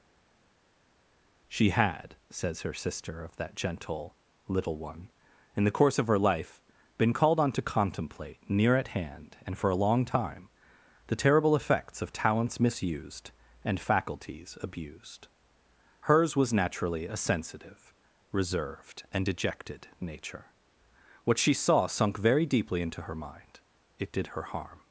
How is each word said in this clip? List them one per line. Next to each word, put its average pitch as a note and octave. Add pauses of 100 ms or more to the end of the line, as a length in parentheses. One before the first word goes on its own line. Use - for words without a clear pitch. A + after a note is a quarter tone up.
(1500)
"She G#2+
had" G2 (140)
(says E2+
her E2
sister -
of D#2+
that -
gentle E2 (320)
"little F2+
one"), D#2 (440)
"in G2+
the G#2
course C#3+
of A#2+
her G#2+
life, F#2 (340)
been A#2
called D#3
on C#3+
to C3
contemplate F#2 (100)
near A2
at C3
hand, D2+
and G2
for G2
a F#2
long A#2
time, A2 (600)
the A2
terrible D3+
effects -
of -
talents A#2
misused E2 (320)
and G2+
faculties E2
abused; E2 (800)
hers D#3+
was A#2
naturally E2+
a E2
sensitive, - (400)
reserved, F2 (100)
and F#2+
dejected F2+ (120)
nature; - (680)
what A#2
she C#3+
saw B2
sunk G2+
very B2
deeply G2
into E2
her -
mind; - (360)
it -
did F#2+
her -
harm. - (140)